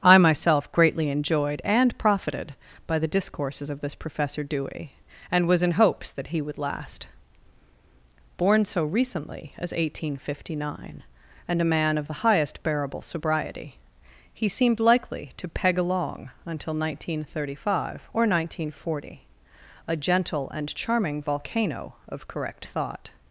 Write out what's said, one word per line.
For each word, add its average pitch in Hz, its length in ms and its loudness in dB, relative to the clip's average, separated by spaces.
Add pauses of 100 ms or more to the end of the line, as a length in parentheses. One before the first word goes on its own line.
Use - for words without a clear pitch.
I 185 140 10
myself 160 540 4
greatly 160 400 4
enjoyed 147 520 0
and 233 320 4
profited - 600 0 (320)
by 160 100 0
the 156 100 0
discourses 147 640 -4
of 147 140 -6
this 143 160 -6
Professor 147 480 -4
Dewey 143 500 -6 (340)
and 175 200 2
was 175 120 6
in 175 120 2
hopes 180 400 2
that - 160 -8
he 160 120 -2
would 147 160 -6
last. - 520 -6 (1300)
Born 208 280 4
so 165 200 0
recently 165 760 -2
as 175 140 -4
eighteen 156 440 -2
fifty 147 480 -6
nine - 380 -8 (460)
and 170 120 2
a 165 100 4
man 156 280 2
of 147 80 -2
the 147 140 -8
highest 185 420 2
bearable 147 400 -2
sobriety, - 760 -4 (540)
he - 140 -2
seemed 233 320 2
likely 226 580 2
to 170 120 -8
peg 185 280 0
along 175 540 -2 (160)
until 156 280 -4
nineteen 156 500 -2
thirty 147 500 -4
five 143 380 -4
or 233 140 2
nineteen 165 440 0
forty, 147 520 -8 (680)
a 165 80 0
gentle 175 540 0
and 151 240 -6
charming 175 480 -2
volcano 143 720 -2 (120)
of - 220 -10
correct - 380 -8
thought. - 460 -6 (180)